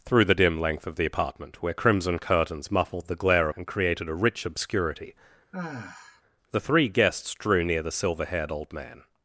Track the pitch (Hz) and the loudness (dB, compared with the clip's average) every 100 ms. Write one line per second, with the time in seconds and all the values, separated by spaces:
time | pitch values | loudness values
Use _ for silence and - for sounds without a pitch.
0 | - 123 95 92 90 80 80 78 - 80 | 4 4 6 6 4 4 -2 -2 -6 -4
1 | 78 - 73 - 71 - 85 - 120 101 | -2 0 -2 -4 -16 -6 -6 0 2 4
2 | 90 85 - 87 80 80 71 98 85 90 | 2 -2 2 2 2 -4 -2 -2 0 -4
3 | - 85 92 90 78 76 87 104 90 85 | -8 -2 4 4 2 -2 -8 -2 0 0
4 | 80 80 117 - 90 82 - 104 82 76 | -4 0 0 0 -8 -8 -4 -2 -2 -4
5 | - _ - _ _ 185 165 131 101 - | -14 _ -20 _ _ -10 -8 -8 -12 -16
6 | - _ _ _ _ 107 - 160 127 95 | -20 _ _ _ _ -6 0 2 2 4
7 | 98 - - - 107 95 85 82 80 - | 2 2 -12 -6 2 2 4 0 -2 -2
8 | 95 80 76 87 78 76 76 78 64 62 | -2 -2 -4 -4 -4 -6 -8 -10 -12 -18
9 | _ _ | _ _